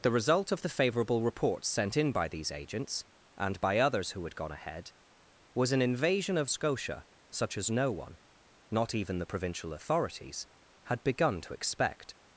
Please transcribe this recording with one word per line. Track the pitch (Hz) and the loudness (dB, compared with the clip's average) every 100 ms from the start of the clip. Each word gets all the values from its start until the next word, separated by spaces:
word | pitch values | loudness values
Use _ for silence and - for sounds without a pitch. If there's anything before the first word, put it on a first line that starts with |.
The | 127 | 4
result | 117 110 175 196 | 2 4 4 4
of | 190 | -2
the | 165 | -2
favourable | - 131 117 113 117 | 2 2 4 2 4
reports | 113 - 131 90 - | 2 2 0 0 -2
sent | - 101 | 0 2
in | 147 151 | 2 2
by | 104 82 | 2 0
these | 80 76 | -2 -6
agents, | 73 73 110 104 - - - - - | -6 -6 -6 -4 -8 -8 -20 -20 -4
and | 98 95 | -2 2
by | 98 104 | 2 4
others | 139 117 90 | 4 2 -4
who | 95 | -6
had | 82 | -8
gone | - 78 | -6 -6
ahead, | 73 78 80 - - - - - - - | -6 -10 -10 -14 -20 -20 -20 -20 -20 -6
was | 123 127 | 0 2
an | 135 | 4
invasion | 123 123 160 196 190 175 | 4 4 2 2 2 0
of | |
Scotia | 139 - 151 131 - - - - _ | 0 0 0 0 -4 -8 -12 -20 _
such | - 113 - | -4 -2 -2
as | 95 | 0
no | 117 135 | 2 2
one, | 87 - 85 - - - - - | -2 -8 -14 -20 -20 -20 -20 -2
not | 110 113 | 0 0
even | 113 95 90 | -2 -2 -2
the | |
provincial | 87 92 90 85 82 | -2 -2 -2 -4 -8
authorities, | 76 - 165 107 - - - - - - - | -10 0 0 0 -6 -12 -12 -12 -18 -20 -20
had | - 120 | -4 -2
begun | - 123 160 90 | 0 2 2 2
to | - | -6
expect. | - - - 120 - - - - | -6 -6 -2 -2 -2 -18 -20 -20